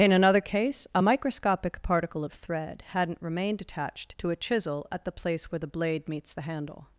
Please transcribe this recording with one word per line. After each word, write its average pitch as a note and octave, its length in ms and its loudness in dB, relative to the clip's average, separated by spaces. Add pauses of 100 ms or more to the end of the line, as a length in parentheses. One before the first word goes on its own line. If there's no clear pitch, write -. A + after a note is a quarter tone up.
In G3+ 100 8
another F#3+ 300 8
case A3 540 -2
a F#3 60 6
microscopic G#3 800 0
particle E3+ 420 0
of D3 80 -6
thread - 600 -8
hadn't F3 280 -2
remained F#3 400 -2
attached - 600 -8
to F3 100 -2
a E3+ 80 0
chisel E3+ 560 -2
at F3+ 100 -8
the F3+ 80 -6
place - 400 -4
where E3 80 -4
the D#3 80 -6
blade D#3+ 400 -2
meets D3+ 240 -8
the C#3+ 120 -10
handle. D3 420 -8 (120)